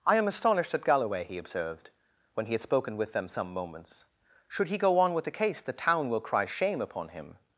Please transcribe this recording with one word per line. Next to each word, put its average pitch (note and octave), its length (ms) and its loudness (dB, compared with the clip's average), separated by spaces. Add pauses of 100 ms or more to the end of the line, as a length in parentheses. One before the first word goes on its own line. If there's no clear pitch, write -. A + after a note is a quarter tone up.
"I F#3+ 100 6
am A3 120 4
astonished G3+ 460 2
at D#3 120 -4
Galloway!" A2 400 2
he F#2 120 -8
observed, E2 540 -6 (420)
when A2 140 -4
he A2+ 60 -2
had A2 80 -2
spoken B2 360 0
with G#2+ 160 -2
them F#2+ 140 -2
some F#2 260 -6
moments. E2+ 520 -10 (420)
"Should F3+ 220 -2
he G3+ 80 -4
go F#3 200 4
on F3+ 160 4
with E3 140 -2
the D#3+ 60 -4
case, G#3+ 300 -2
the - 120 -6
town E3 360 2
will A2 120 0
cry G2+ 240 0
shame F#3 360 -2
upon F2+ 280 -6
him." D#2+ 300 -14 (180)